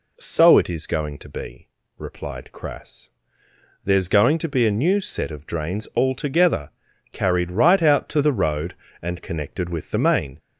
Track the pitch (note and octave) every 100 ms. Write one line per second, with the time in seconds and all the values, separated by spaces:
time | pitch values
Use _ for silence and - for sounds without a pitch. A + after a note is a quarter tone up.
0 | _ _ - - E3+ C3 F2+ E2 - D#2+
1 | D2+ D2 C#2+ C#2 B1+ A#1+ _ _ _ _
2 | D2+ - D2+ C2 - - D2 A#1+ - -
3 | - _ _ _ _ _ _ _ - G2
4 | F#2 G#2 A#2 D#3+ D3+ B2+ A2+ G2+ D#3 G3+
5 | - - C#2+ D2+ - E2 D#2 G2+ - -
6 | C3 C3 C#3+ D3+ F3+ F#2+ C#2+ _ _ _
7 | _ - G2 F2+ F2 F#2 C#3+ F#3+ D#3+ D3
8 | - D3+ C#3+ A#2 D#2+ D2+ F2 - - _
9 | F2 F2 - D#2+ C#2+ - F2 E2+ - G#2+
10 | D3+ C3+ C#2+ C#2 _